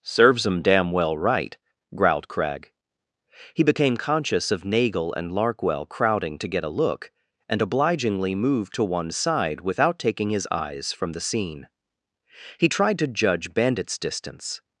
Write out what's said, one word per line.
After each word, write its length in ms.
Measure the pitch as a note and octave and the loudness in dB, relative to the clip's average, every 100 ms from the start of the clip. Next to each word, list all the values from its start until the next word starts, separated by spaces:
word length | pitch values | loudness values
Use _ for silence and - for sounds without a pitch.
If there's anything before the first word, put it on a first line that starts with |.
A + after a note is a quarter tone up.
"Serves 440 | - - A#2+ A#2+ A2 | -4 6 6 6 0
'em 160 | F2+ | 2
damn 280 | G2 F#2+ F2+ | 4 4 4
well 240 | F2 D#2+ | 2 0
right," 420 | D#2 G2 A#2+ B1+ - _ _ _ | 0 0 0 -2 -12 _ _ _
growled 340 | - F#2 D2+ - | 2 4 4 -2
Crag. 440 | - D#2 C#2+ - _ _ _ _ _ _ - - | -4 -2 -4 -12 _ _ _ _ _ _ -20 -10
He 100 | - | 2
became 340 | D#3 - C#3+ A#2 | 2 4 2 2
conscious 520 | - D#3 D3 F#2 - | 0 -2 0 -2 0
of 140 | F#2+ | -2
Nagel 480 | F2 A2 B2 E2+ E2 | 0 2 2 0 -2
and 180 | - E2+ | -4 -4
Larkwell 540 | F#2+ A#2 - F2+ D2 | 0 -2 0 -2 -2
crowding 520 | D#2 - A#2 G#2 E2+ D2+ | -6 0 2 2 -2 -6
to 80 | F#2 | -4
get 160 | F2 | -4
a 60 | D#2 | -2
look 420 | F#2 D3 C2+ - _ _ _ - | -2 -2 -2 -10 _ _ _ -6
and 140 | A2 | -2
obligingly 720 | G2+ B2 D3+ F3 A#2+ F#2+ F#2+ | 0 0 0 0 0 0 -2
moved 400 | F#2+ B2 C3 G2 | 0 0 0 -2
to 80 | - | -2
one 280 | G#2 F2 E2 | -2 0 -4
side 500 | - E3 D3+ E2 D2+ | -4 -2 0 0 -2
without 380 | F#2 F#2 D#3 F3 | -4 2 2 2
taking 300 | A#2+ - G#2 | -2 0 -2
his 180 | G#2 F2+ | -2 -2
eyes 400 | E2+ D2+ C#2 C#2 | -4 -4 -8 -10
from 200 | - F2 | -6 -6
the 80 | E2 | -4
scene. 460 | - A#2 F2+ D2 C2 _ _ _ _ _ _ - - - | -4 -4 -4 -8 -16 _ _ _ _ _ _ -20 -20 0
He 120 | E3+ | 0
tried 280 | - G3+ G#3 | 2 0 2
to 80 | D3 | -2
judge 460 | G#2+ G#2 F2 F2 | 2 2 2 0
Bandit's 440 | F#2+ B2 A#2 F2+ - | 0 2 0 -4 -6
distance. 640 | D#2+ - - - - - _ _ | -6 -6 -10 -12 -12 -14 _ _